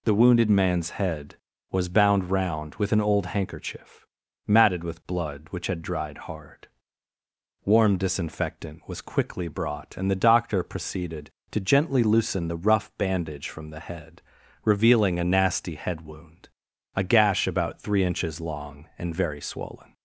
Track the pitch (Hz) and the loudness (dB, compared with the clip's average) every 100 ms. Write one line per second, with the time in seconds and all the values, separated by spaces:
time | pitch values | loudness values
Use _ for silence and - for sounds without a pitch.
0 | - 104 123 120 110 98 92 87 82 - | 2 4 6 6 4 4 4 0 -2 -2
1 | 95 78 73 - _ _ _ 95 90 95 | -2 -2 -8 -18 _ _ _ -2 0 2
2 | 104 101 90 95 92 78 76 - 104 107 | 4 2 2 0 0 -4 -8 -4 0 2
3 | 107 104 90 104 95 98 - - - - | 2 0 0 -4 -4 -6 -10 -14 -20 -20
4 | _ _ _ _ - 107 110 90 85 82 | _ _ _ _ 2 6 6 2 -6 -8
5 | - 90 78 71 76 - - 85 80 85 | -6 -4 -4 -8 -10 -8 -4 -6 -4 -4
6 | 76 73 - 78 78 - - _ _ _ | -6 -8 -10 -10 -12 -20 -20 _ _ _
7 | _ _ _ _ _ _ - 113 107 95 | _ _ _ _ _ _ 2 4 4 2
8 | 95 - 82 - 82 _ 78 76 - 90 | -2 -2 -6 -4 -4 _ -12 -10 -12 -12
9 | - - 127 - 87 85 78 73 - - | -4 -4 -2 -4 -6 -4 -4 -6 -10 -4
10 | 95 95 117 117 - 98 - 92 - 92 | -2 2 4 4 2 -2 -2 -8 -6 -6
11 | 87 78 73 _ _ 107 95 135 156 135 | -6 -8 -12 _ _ -4 2 2 2 0
12 | 110 113 110 92 82 85 98 107 - - | 4 2 2 -4 -4 0 2 2 0 -4
13 | 95 95 80 73 - - 78 76 - 87 | -2 0 -4 -8 -10 -10 -12 -12 -10 -10
14 | 73 82 _ _ _ _ - 101 117 120 | -12 -20 _ _ _ _ 2 4 6 6
15 | 101 87 87 95 95 - - 78 - 80 | 4 2 2 4 2 0 -8 -6 -6 -6
16 | 80 78 78 78 - _ _ _ _ - | -10 -14 -18 -20 -20 _ _ _ _ -6
17 | 92 113 104 92 - 87 85 - - 101 | 2 4 4 2 -2 -2 -4 -6 -2 2
18 | 92 87 82 78 82 73 73 73 76 - | 2 0 -6 -6 -6 -6 -8 -14 -20 -8
19 | 87 82 85 73 - - 50 - - _ | -6 -2 -4 -4 -10 -10 -10 -12 -20 _